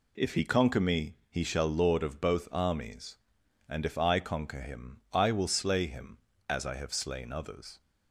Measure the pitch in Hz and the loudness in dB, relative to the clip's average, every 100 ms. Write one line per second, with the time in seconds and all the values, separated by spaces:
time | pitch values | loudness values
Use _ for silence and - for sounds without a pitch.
0 | _ - 78 85 80 123 127 113 90 85 | _ -4 -2 0 2 4 6 4 2 2
1 | 76 - _ 87 80 82 80 78 87 82 | -2 -10 _ -4 0 2 2 4 4 4
2 | 78 73 87 87 - 85 90 80 58 52 | 0 -2 0 0 0 -2 0 0 -6 -12
3 | - - _ _ _ _ - 78 78 - | -16 -18 _ _ _ _ -8 -4 -2 2
4 | 85 90 - 80 76 69 65 62 62 67 | 4 4 2 -6 -6 -8 -10 -10 -12 -16
5 | _ 92 107 107 90 - 98 95 85 64 | _ 2 2 2 0 0 2 2 0 -4
6 | - - _ _ - 69 67 65 69 - | -14 -18 _ _ -4 -2 -2 -6 -6 -6
7 | 69 65 60 71 - - - - _ _ | -4 -6 -6 -8 -8 -12 -16 -20 _ _
8 | _ | _